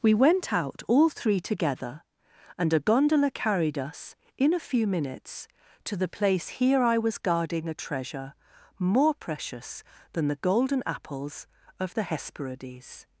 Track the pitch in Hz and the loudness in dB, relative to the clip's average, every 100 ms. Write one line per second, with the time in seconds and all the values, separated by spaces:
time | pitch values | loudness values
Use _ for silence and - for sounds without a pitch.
0 | 220 214 269 370 - 196 143 - - 254 | 4 6 6 4 0 -2 -2 -6 2 4
1 | 320 - 226 202 - 196 156 131 123 151 | 4 2 0 0 0 -2 0 -2 -6 -10
2 | _ _ _ _ - - 165 156 208 233 | _ _ _ _ -20 -4 0 2 4 4
3 | 294 311 277 - 220 190 160 143 135 - | 4 4 2 0 -2 0 0 -2 -8 -10
4 | - - _ _ 277 339 - 240 214 180 | -20 -20 _ _ 2 2 0 0 2 0
5 | 139 131 - - - _ _ _ - 180 | -2 -6 -12 -16 -16 _ _ _ -8 -4
6 | 185 - 202 185 - - 254 269 240 233 | -4 0 2 2 -2 0 2 4 4 2
7 | 220 - - 170 165 165 165 156 - 139 | 0 -2 0 0 0 -4 -4 -8 -6 -6
8 | 127 139 135 - _ - - _ 180 220 | -6 -8 -10 -16 _ -20 -20 _ 0 4
9 | 302 294 - 151 - 120 - - - - | 2 0 -6 -8 -8 -10 -12 -16 -18 -20
10 | - - 147 147 180 208 254 269 - 156 | -8 -2 -2 0 0 2 2 0 -2 -6
11 | - 135 143 - - _ - _ 185 - | -8 -10 -8 -12 -20 _ -20 _ -4 -4
12 | 190 156 - - 135 127 127 127 - - | -4 -4 -6 -10 -10 -8 -12 -14 -18 -20
13 | - _ | -20 _